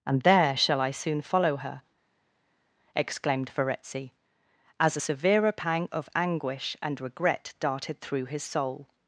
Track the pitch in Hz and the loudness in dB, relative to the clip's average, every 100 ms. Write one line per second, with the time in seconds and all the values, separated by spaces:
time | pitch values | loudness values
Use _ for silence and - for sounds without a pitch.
0 | - 135 170 190 151 135 - 139 131 139 | 0 4 6 6 6 2 2 2 0 -2
1 | 160 151 - 185 175 139 135 135 _ _ | -4 -4 0 2 2 0 -6 -10 _ _
2 | _ _ _ _ _ _ _ _ _ - | _ _ _ _ _ _ _ _ _ -4
3 | 143 - 151 135 131 - 135 127 - 135 | -2 -2 0 0 -2 -2 -2 -2 -6 -10
4 | 135 _ _ _ _ _ _ _ 160 151 | -10 _ _ _ _ _ _ _ 2 2
5 | - 139 175 214 214 208 170 165 175 165 | -4 2 4 4 4 0 -2 -2 -2 -6
6 | 139 - 175 165 131 135 - - 147 135 | -4 -2 0 0 -2 -4 -8 -6 -6 -4
7 | 131 - 170 - - - 147 135 - 147 | -6 0 0 0 -8 -4 -2 -2 -6 -10
8 | - 139 127 147 - 156 135 135 139 _ | -4 -4 -4 -8 -4 -4 -4 -6 -16 _